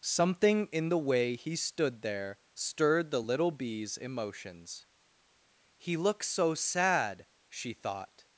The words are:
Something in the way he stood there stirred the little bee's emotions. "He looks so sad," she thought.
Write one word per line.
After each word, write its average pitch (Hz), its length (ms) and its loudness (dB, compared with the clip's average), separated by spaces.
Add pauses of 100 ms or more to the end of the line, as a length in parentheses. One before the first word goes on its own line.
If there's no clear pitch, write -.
Something 208 640 2
in 160 220 -2
the 175 80 4
way 123 380 2
he 156 200 -8
stood 135 460 -2
there 101 380 -6 (160)
stirred 156 560 2
the 131 100 0
little 131 320 2
bee's 113 460 -6
emotions. 104 920 -8 (880)
"He 170 200 -4
looks 202 300 0
so 165 280 2
sad," 156 720 0 (220)
she - 240 -8
thought. 98 520 -8 (140)